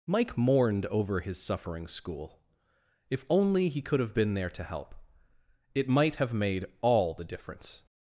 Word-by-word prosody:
Mike 215 - 0
mourned 120 -5 +4
over 105 -3 -1
his 95 0 -6
suffering 85 -4 -5
school. 80 - -9 0.7
If 130 0 -3
only 185 +1 +4
he 145 -2 -5
could 145 +1 0
have 115 -4 -2
been 110 -3 +2
there 95 -3 -2
to 90 - -10
help. - - -10 0.8
It 135 -1 +1
might 145 +4 +4
have 135 -5 -2
made 100 -3 -1 0.2
all 110 -8 +4
the 85 +1 -11
difference. - - -12
115 Hz, 165 wpm, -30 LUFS, 95-140 Hz, 0.8 s, mourned